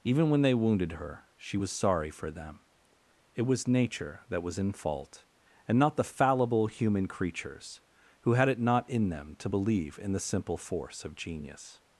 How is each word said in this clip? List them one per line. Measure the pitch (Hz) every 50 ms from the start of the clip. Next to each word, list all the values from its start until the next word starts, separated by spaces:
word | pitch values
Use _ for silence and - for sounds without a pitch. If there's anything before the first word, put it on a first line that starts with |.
| _
Even | 120 127 151 165 156
when | 147 143
they | 143 135 127
wounded | 117 110 113 110 95 90 85 82
her | 78 - 73 73 - - _ _
she | _ - - -
was | 101 101 92
sorry | - - - 101 92 82 78 78
for | - - - 78
them. | 76 80 78 78 76 - _ _ _ _ _ _ _ _ _ _ _ _ _ _ _
It | -
was | 120 127 131 113 -
nature | 123 127 127 123 113 - - - 76 78 - - -
that | 90 87
was | 85 87 85 95
in | 98 98
fault, | 98 - - 78 73 69 71 - - - - _ _ _ _ _ _ _ _
and | - 113 123
not | 143 151 -
the | -
fallible | 127 - - - 139 131 135 127 123 117 120 110 110
human | 107 - - 117 110 104 98 95
creatures | 90 - - 95 87 - - - 73 67 - - - - - _ _ _ _ _ _ _ _
who | _ -
had | 117 123 131 135
it | 127 113
not | 117 120 120 123 - -
in | 131 117 107 95
them | 82 73 71 78 95
to | _ -
believe | 101 101 98 98 110 113 92 78 71 - -
in | 92 101
the | 95 92
simple | - - - 95 - - 85
force | 80 - - 95 82 - - - - -
of | - 78
genius. | - - 85 82 78 73 71 71 - - - - - _ _ _